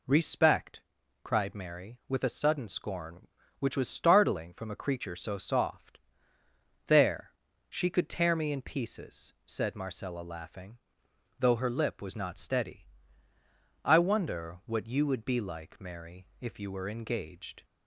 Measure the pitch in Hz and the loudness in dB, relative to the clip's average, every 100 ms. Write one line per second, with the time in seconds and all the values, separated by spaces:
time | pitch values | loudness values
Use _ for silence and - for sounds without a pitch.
0 | - 147 - - 160 123 - - _ _ | 4 4 4 4 4 4 -2 -20 _ _
1 | _ _ - 110 101 101 90 87 98 120 | _ _ 0 0 0 -6 -8 -10 -12 -16
2 | _ 131 127 - 151 151 110 - - 92 | _ 0 0 2 0 0 -4 -6 -4 -6
3 | 80 85 - _ _ _ 139 - 127 - | -8 -12 -20 _ _ _ 0 0 0 2
4 | 165 196 175 90 85 - 110 104 - 131 | 6 6 6 0 -6 -10 -8 -4 -4 -4
5 | - 87 - 101 - 131 92 - - _ | -4 -4 -4 -4 0 0 0 -4 -20 _
6 | _ _ _ _ _ _ _ _ - 156 | _ _ _ _ _ _ _ _ 4 6
7 | 117 82 - _ _ _ _ - 180 175 | 6 0 -12 _ _ _ _ -2 2 2
8 | 160 - 175 165 156 143 - 139 117 - | 0 0 2 2 0 -4 -4 -4 -4 -6
9 | - - - _ - - 110 101 95 - | -10 -12 -12 _ -6 -2 -2 -2 -6 -4
10 | 95 85 87 85 82 - 95 117 _ _ | -6 -6 -6 -8 -8 -12 -14 -16 _ _
11 | _ _ _ _ 127 117 123 123 139 - | _ _ _ _ 2 4 0 0 0 -2
12 | 98 107 92 - - 127 - - - - | -6 -4 -4 -4 -2 -2 -2 -10 -20 -20
13 | _ - _ _ _ _ _ _ 123 160 | _ -20 _ _ _ _ _ _ 4 6
14 | 175 214 156 87 82 87 - 110 107 135 | 6 2 0 -4 -6 -10 -2 -2 0 0
15 | 147 127 117 123 98 80 80 - 92 85 | 2 0 0 0 0 -6 -10 -12 -10 -10
16 | 82 90 - _ 120 - 101 95 95 113 | -12 -14 -18 _ -8 -6 -6 -4 -4 -6
17 | 117 117 80 85 - - _ _ | -4 -4 -4 -12 -14 -16 _ _